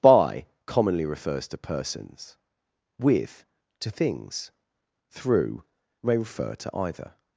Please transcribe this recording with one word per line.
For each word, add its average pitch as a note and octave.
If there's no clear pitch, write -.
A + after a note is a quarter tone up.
By F2
commonly F#2
refers D2
to -
persons; -
with, A#2
to -
things; D2
through C#2
may A#2
refer A2
to -
either. F2+